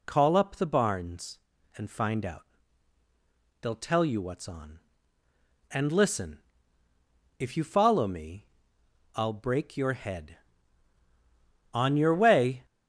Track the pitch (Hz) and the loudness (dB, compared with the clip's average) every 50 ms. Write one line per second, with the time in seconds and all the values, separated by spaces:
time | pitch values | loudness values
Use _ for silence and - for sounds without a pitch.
0 | _ - - 147 143 151 170 196 196 196 - - 190 156 - 139 117 107 98 92 | _ -2 2 4 4 6 6 4 2 0 -2 -6 -4 0 2 2 2 2 0 -2
1 | 87 85 87 87 - - - _ _ _ _ _ _ _ _ - 110 101 - - | -6 -8 -10 -12 -14 -16 -16 _ _ _ _ _ _ _ _ -12 -12 -10 -6 -4
2 | 113 107 110 110 98 90 82 - _ _ _ _ _ _ _ _ _ _ _ _ | -2 -2 -2 -2 -4 -6 -10 -12 _ _ _ _ _ _ _ _ _ _ _ _
3 | _ _ _ _ _ _ _ _ _ _ _ _ - 117 113 - - - 170 170 | _ _ _ _ _ _ _ _ _ _ _ _ -8 -8 -8 -8 -4 0 2 2
4 | 170 156 117 104 90 90 90 - - - 87 82 73 76 80 80 _ _ _ _ | 2 2 0 -2 -4 -6 -10 -12 -12 -14 -12 -14 -14 -16 -20 -20 _ _ _ _
5 | _ _ _ _ _ _ _ _ _ _ _ _ _ _ - 135 143 147 160 190 | _ _ _ _ _ _ _ _ _ _ _ _ _ _ -4 -2 -2 0 4 2
6 | 208 - - - 92 80 76 - _ _ _ _ _ _ _ _ _ _ _ _ | 2 2 2 -6 -8 -10 -12 -16 _ _ _ _ _ _ _ _ _ _ _ _
7 | _ _ _ _ _ _ _ _ 135 123 - 160 156 - - 202 208 233 226 175 | _ _ _ _ _ _ _ _ -8 -6 -4 -6 -6 0 2 4 4 4 4 2
8 | 113 98 90 82 78 78 87 104 _ _ _ _ _ _ _ _ _ _ _ _ | 0 -2 -4 -8 -10 -12 -14 -16 _ _ _ _ _ _ _ _ _ _ _ _
9 | _ _ _ - 110 110 110 104 - 127 123 143 156 - - 143 135 131 131 - | _ _ _ -4 -4 -4 -4 -6 -4 -2 -2 -2 -2 -6 -6 -4 -2 -2 -4 -4
10 | - 107 92 85 76 78 85 _ _ _ _ _ _ _ _ _ _ _ _ _ | -6 -8 -8 -8 -12 -16 -20 _ _ _ _ _ _ _ _ _ _ _ _ _
11 | _ _ _ _ _ _ _ _ _ _ _ _ _ _ - 120 127 135 143 147 | _ _ _ _ _ _ _ _ _ _ _ _ _ _ -4 -2 0 2 2 2
12 | 151 160 165 175 220 233 208 143 123 127 131 127 - _ _ _ _ | 4 2 4 6 6 6 6 6 4 2 -2 -6 -16 _ _ _ _